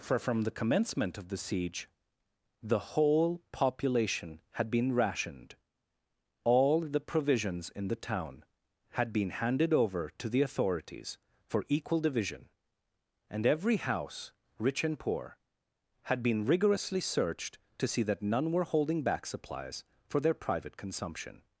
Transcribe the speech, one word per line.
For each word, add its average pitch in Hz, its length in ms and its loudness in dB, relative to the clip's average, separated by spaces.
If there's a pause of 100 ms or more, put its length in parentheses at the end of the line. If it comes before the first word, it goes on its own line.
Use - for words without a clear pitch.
For - 160 0
from 113 240 2
the 107 160 -2
commencement 120 600 0
of 90 80 -12
the 95 100 -4
siege 90 500 -4 (720)
the 107 360 0
whole 156 420 4 (120)
population 120 920 0 (120)
had 113 180 -2
been 120 220 2
rationed, 95 640 -2 (880)
all 135 380 6
the 147 180 -2
provisions 113 720 0
in 101 180 -6
the 110 80 0
town 78 480 -6 (500)
had 117 200 0
been 101 160 2
handed 131 460 0
over 95 420 2
to - 100 -6
the 120 140 2
authorities 92 760 -2 (260)
for 104 220 0
equal 160 320 0
division, 104 500 -2 (800)
and 107 160 -2
every 170 320 4
house, 95 560 -4 (240)
rich 131 260 0
and 156 140 -2
poor, 80 400 -4 (680)
had 127 200 0
been 110 220 2
rigorously 120 560 2
searched - 580 -2 (180)
to 127 100 0
see - 140 -2
that 101 220 0
none 123 280 0
were 175 220 0
holding 156 300 0
back 101 240 0
supplies - 560 -8 (240)
for 147 120 0
their 156 140 2
private 82 440 -2
consumption. 82 680 -8 (180)